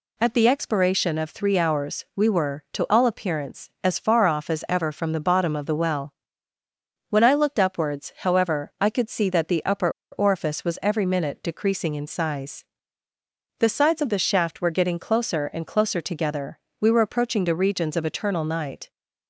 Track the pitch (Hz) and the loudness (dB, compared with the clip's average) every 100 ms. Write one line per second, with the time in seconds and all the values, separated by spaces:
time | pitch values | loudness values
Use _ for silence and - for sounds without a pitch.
0 | _ _ 233 233 226 277 - 202 185 190 | _ _ 0 4 4 2 -2 2 2 2
1 | 180 156 160 - 202 190 165 151 143 - | -2 -2 -4 -2 0 2 2 0 -2 -8
2 | - - 220 185 143 139 _ - - 226 | -10 0 2 2 0 -4 _ -6 0 2
3 | 247 - 196 156 139 - - _ 185 - | 2 0 -4 -4 -4 -12 -20 _ -4 -2
4 | - 233 190 151 147 160 - 180 160 - | 0 2 2 0 -2 -6 -2 -2 -2 -4
5 | 165 160 151 185 170 147 147 156 165 147 | -4 -2 0 2 0 -2 -2 -2 0 -2
6 | 143 _ _ _ _ _ _ _ _ _ | -6 _ _ _ _ _ _ _ _ _
7 | _ 208 233 294 294 - 190 - 151 143 | _ 4 4 4 2 2 0 0 -2 -4
8 | - - 185 180 180 151 143 _ 208 247 | -8 -6 0 2 2 -2 -4 _ 0 0
9 | 226 - 196 175 160 165 - 202 175 - | -2 0 2 2 0 -2 0 -2 -2 -4
10 | _ - 202 190 156 151 175 170 196 214 | _ 0 0 2 -2 -2 -4 -2 -2 0
11 | 185 185 151 - - - 196 196 160 147 | 0 0 -2 -4 -8 -2 -2 -2 -4 -4
12 | 147 - 160 143 135 - _ _ _ _ | -6 -4 -4 -4 -8 -14 _ _ _ _
13 | _ _ _ _ _ _ 226 - 294 330 | _ _ _ _ _ _ -2 4 2 2
14 | 269 196 - 190 170 - 175 165 175 170 | 0 0 0 0 0 -2 -2 0 0 -2
15 | - 226 233 160 147 165 165 214 214 175 | 0 -2 0 -2 -2 -6 -2 0 0 -2
16 | - 156 151 147 139 156 _ _ 220 233 | -4 -4 -2 -4 -8 -12 _ _ 2 4
17 | 214 - 240 214 175 165 190 196 160 160 | 2 0 -2 0 0 0 0 0 -2 -2
18 | 156 - 208 180 156 165 147 - - _ | -4 -4 -2 -2 -2 -4 -6 -10 -18 _
19 | _ _ | _ _